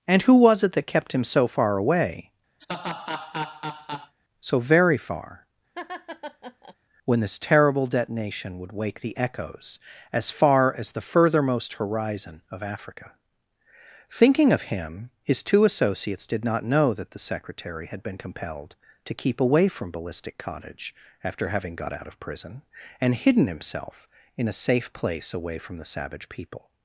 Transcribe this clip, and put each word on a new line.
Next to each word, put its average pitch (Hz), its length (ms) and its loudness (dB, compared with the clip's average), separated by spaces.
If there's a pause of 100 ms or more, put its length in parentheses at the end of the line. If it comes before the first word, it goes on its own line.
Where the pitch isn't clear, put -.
And 185 160 4
who 262 120 10
was 226 280 8
it 190 100 2
that - 140 0
kept - 260 0
him 127 100 0
so 123 240 4
far 104 300 0
away, 113 540 0 (2000)
so - 200 0
very 160 380 6
far, - 500 -10 (1600)
when 120 140 2
this 104 200 -2
terrible 147 460 2
detonation 113 720 -6
would 90 140 -12
wake 104 320 -8
the 110 160 -8
echoes - 600 -8 (360)
as 117 180 0
far 135 420 4
as - 200 -6
the 117 80 -6
furthermost 151 720 2
horizon 104 760 -4
of 98 140 -10
Africa? - 480 -12 (1000)
Thinking 262 440 6
of - 100 0
him, 92 460 -8 (120)
his - 220 0
two 208 200 6
associates 104 640 0
did 117 180 -4
not 113 180 -2
know 131 300 2
that 92 180 -8
the - 80 -10
Secretary - 680 -8
had - 160 -12
been 95 140 -8
compelled 78 600 -10 (300)
to 117 100 -6
keep - 260 -2
away 147 260 4
from 95 240 -6
Ballistic 85 460 -8
Cottage - 560 -12 (300)
after 92 260 -4
having 92 260 -4
got 73 180 -8
out - 140 -12
of - 120 -18
prison 85 420 -10 (380)
and 127 160 2
hidden 196 320 4
himself - 600 -8 (300)
in 120 100 -2
a 101 60 -2
safe - 400 0
place 85 400 -4
away 85 260 -6
from 87 180 -12
the 78 80 -12
savage 71 440 -6
people. - 420 -14 (140)